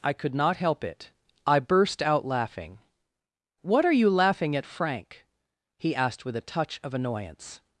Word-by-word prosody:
I 145 Hz, -, +1 dB
could 150 Hz, -2 st, -5 dB
not 150 Hz, +6 st, +2 dB
help 165 Hz, -3 st, -1 dB
it; -, -, -10 dB, 0.4 s
I 145 Hz, 0 st, +6 dB
burst 185 Hz, +8 st, +2 dB
out 150 Hz, -3 st, +2 dB
laughing. 115 Hz, -6 st, -5 dB, 0.8 s
"What 235 Hz, -, +3 dB
are 350 Hz, -, +5 dB
you 235 Hz, -8 st, +6 dB
laughing 185 Hz, -5 st, +3 dB
at, 140 Hz, -, -3 dB
Frank?" 140 Hz, -, -6 dB, 0.5 s
he 160 Hz, -2 st, -2 dB
asked 130 Hz, -3 st, -2 dB
with 125 Hz, -2 st, -7 dB
a 115 Hz, -, -4 dB
touch 160 Hz, +3 st, -5 dB
of 140 Hz, -1 st, -9 dB
annoyance. 120 Hz, -6 st, -7 dB
145 Hz, 170 wpm, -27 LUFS, 130-180 Hz, 0.8 s, I